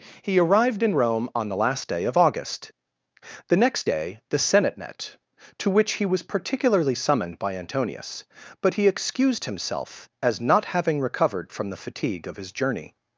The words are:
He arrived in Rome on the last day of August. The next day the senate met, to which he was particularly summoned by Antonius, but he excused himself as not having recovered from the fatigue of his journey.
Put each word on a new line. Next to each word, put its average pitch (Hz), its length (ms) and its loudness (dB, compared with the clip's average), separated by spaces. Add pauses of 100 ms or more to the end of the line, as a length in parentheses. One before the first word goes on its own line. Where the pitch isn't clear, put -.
(240)
He 190 160 2
arrived 202 420 4
in 214 140 2
Rome 117 400 2
on 110 140 -2
the 98 60 -4
last 120 320 0
day 87 180 0
of 123 120 0
August. - 540 0 (800)
The 170 60 6
next - 300 2
day 85 460 -4
the 143 100 0
senate 180 380 2
met, - 400 -14 (400)
to - 120 -2
which 214 260 2
he 208 100 -2
was 185 180 -2
particularly 185 720 0
summoned 98 420 -2
by 98 200 -4
Antonius, 95 640 -6 (380)
but 185 140 2
he 202 120 4
excused 247 560 0
himself - 680 -8 (140)
as 120 160 2
not 156 280 2
having 170 340 0
recovered 120 500 -2
from 101 180 -6
the 98 60 -6
fatigue 92 540 -6
of 82 80 -10
his 92 160 -12
journey. 104 420 -4 (240)